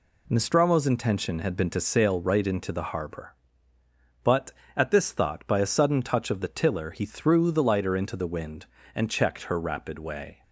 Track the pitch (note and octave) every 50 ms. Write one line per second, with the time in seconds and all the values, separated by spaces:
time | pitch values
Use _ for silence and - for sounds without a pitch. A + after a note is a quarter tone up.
0 | _ _ _ _ _ - B2 A#2 - - - E3 E3+ F3 E3+ D#3+ C#3 C#3+ B2 A#2
1 | - A#2+ G#2 F#2+ - - E2+ E2+ F#2+ G2 F2+ - F#2+ E2+ - F2+ - - - A#2+
2 | A2 G#2 F#2 F2+ E2+ F2+ G2 G#2 F#2+ G2 F#2+ F2+ - - E2+ F2 D#2+ - - E2
3 | D#2 D2 - - - - _ _ _ _ _ _ _ _ _ _ _ _ _ _
4 | _ _ _ _ _ B2 B2+ C3+ - - _ - - - - - B2 - - G3+
5 | - - - - F2+ D2 D2+ - - - G#2+ G2 G2+ - - - D3 C#3+ D3 C3+
6 | B2+ - - A#2 - - A2 F#2 G2 - _ - - D#3 A2 E2+ D#2 D#2 - -
7 | G#2 G2+ - - - D3+ E3 E3 E3+ E3+ D#3 D#3 C#3 A#2+ G#2+ G2+ G2 F#2+ F#2 F#2+
8 | F#2+ F#2 - F#2 F#2 E2+ E2+ E2 D#2+ D#2 D#2 D#2+ - _ _ _ - - _ -
9 | A2+ A2 - - - F2+ - - - - F2+ E2+ E2 E2 D2+ - - - D#2 -
10 | D#2 D#2+ D2+ C#2+ D2 D2+ E2+ _ _ _